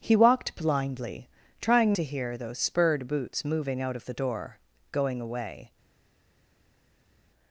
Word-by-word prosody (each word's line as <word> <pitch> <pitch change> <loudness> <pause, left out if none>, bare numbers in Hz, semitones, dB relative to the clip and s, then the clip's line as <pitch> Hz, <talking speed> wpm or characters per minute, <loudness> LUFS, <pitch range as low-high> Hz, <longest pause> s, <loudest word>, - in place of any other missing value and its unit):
He 225 - +5
walked 235 +3 +6
blindly, 135 -6 -2 0.3
trying 230 -2 +5
to 170 -4 -1
hear 130 -4 -4
those 120 0 -8
spurred 155 -5 +2
boots 145 -4 -2
moving 145 -4 -2
out 130 -1 -3
of 120 - -12
the 125 - -6
door... 125 -3 -4 0.3
going 135 -3 0
away... 120 0 -7
135 Hz, 130 wpm, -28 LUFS, 125-160 Hz, 0.3 s, walked